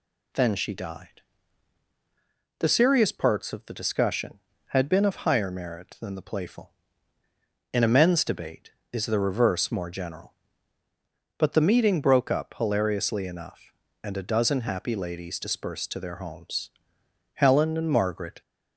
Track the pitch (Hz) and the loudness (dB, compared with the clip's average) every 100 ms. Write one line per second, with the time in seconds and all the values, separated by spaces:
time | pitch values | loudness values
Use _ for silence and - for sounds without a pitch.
0 | _ _ _ - 123 98 - 95 87 85 | _ _ _ 0 2 2 -4 -6 -8 -8
1 | 90 _ _ _ _ _ _ _ _ _ | -14 _ _ _ _ _ _ _ _ _
2 | _ _ _ _ _ _ 156 - 254 269 | _ _ _ _ _ _ -2 2 4 4
3 | 214 - 127 104 - 107 - 98 92 - | 2 2 0 0 -4 -10 -10 -8 -4 0
4 | 117 - - - _ _ _ 131 139 190 | 0 0 -8 -14 _ _ _ 0 2 2
5 | 202 - 170 127 95 92 87 85 87 - | 2 0 0 0 0 -4 -8 -10 -14 -12
6 | 104 98 - 101 90 - - _ _ _ | -8 -8 -6 -6 -6 -10 -18 _ _ _
7 | _ _ _ _ _ _ _ 123 117 123 | _ _ _ _ _ _ _ 2 4 6
8 | 170 170 - 90 80 82 - _ _ 117 | 6 4 -2 -6 -8 -12 -20 _ _ -8
9 | 107 107 98 98 117 90 - 104 87 92 | -2 0 0 2 2 2 -4 -4 -6 -6
10 | 87 82 - _ _ _ _ _ _ _ | -8 -10 -18 _ _ _ _ _ _ _
11 | _ _ _ _ 156 - 160 240 220 180 | _ _ _ _ 2 4 4 4 4 2
12 | 139 131 - 85 - - 113 104 107 104 | 4 4 4 -4 -4 -4 0 2 0 0
13 | - 104 92 87 82 - _ _ _ _ | -2 -4 -6 -8 -12 -16 _ _ _ _
14 | 107 98 92 113 120 139 113 92 - 107 | -6 -6 0 0 2 0 -2 -4 -4 -4
15 | 87 87 87 - - - 92 85 - 92 | -4 -6 -8 -10 -8 -8 -8 -8 -8 -8
16 | 90 87 90 80 80 - - _ _ _ | -8 -8 -10 -10 -10 -10 -10 _ _ _
17 | _ _ _ - 135 139 156 160 165 131 | _ _ _ 2 4 4 2 -2 0 2
18 | 95 87 85 - _ _ _ | 0 -4 -10 -12 _ _ _